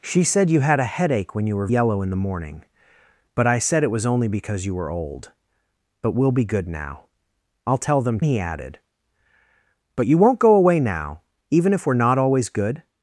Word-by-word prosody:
She 180 - +1
said 195 +1 +3
you 160 -2 +3
had 145 +1 +3
a 130 -3 -2
headache 170 - -2
when 105 0 -3
you 105 -1 -2
were 100 0 -4
yellow 115 -4 0
in 95 - -5
the 95 - -4
morning, 90 -6 -7 0.7
but 120 - +1
I 120 0 +2
said 155 +5 +1
it - - 0
was 115 +1 -3
only 120 -1 0
because 100 -2 -6
you 95 - -5
were 90 0 -6
old. 85 -3 -10 0.7
But - - -1
we'll 130 +2 +1
be 130 0 +1
good 100 -4 -4
now. 75 -4 -11 0.6
I'll 130 +2 +1
tell 145 +2 0
them 120 -3 -2
he 135 -8 +1
added: 85 -4 -9 1.2
"But - - 0
you 155 +3 +5
won't 230 +5 +5
go 220 -3 +7
away 180 -4 +5
now 80 - -4 0.3
even 175 +5 +3
if 185 - -3
we're 130 -4 +1
not 125 +3 +3
always 130 -3 +1
good? 110 +11 -5
120 Hz, 205 wpm, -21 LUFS, 100-145 Hz, 1.2 s, go